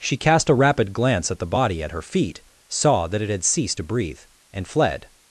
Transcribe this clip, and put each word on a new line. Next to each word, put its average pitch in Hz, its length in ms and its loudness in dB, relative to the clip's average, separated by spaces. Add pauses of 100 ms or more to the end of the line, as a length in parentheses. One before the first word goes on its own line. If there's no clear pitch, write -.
She - 140 -2
cast 160 320 2
a 151 60 6
rapid 120 400 4
glance 117 360 0
at 92 100 -6
the 92 60 -2
body 90 380 0
at 76 80 -8
her 82 100 -8
feet, - 400 -4 (280)
saw 113 380 2
that 104 140 -2
it 104 80 -4
had 98 140 -2
ceased - 360 -2
to - 60 -6
breathe, 85 380 -4 (320)
and 95 140 -6
fled. 117 420 -2 (220)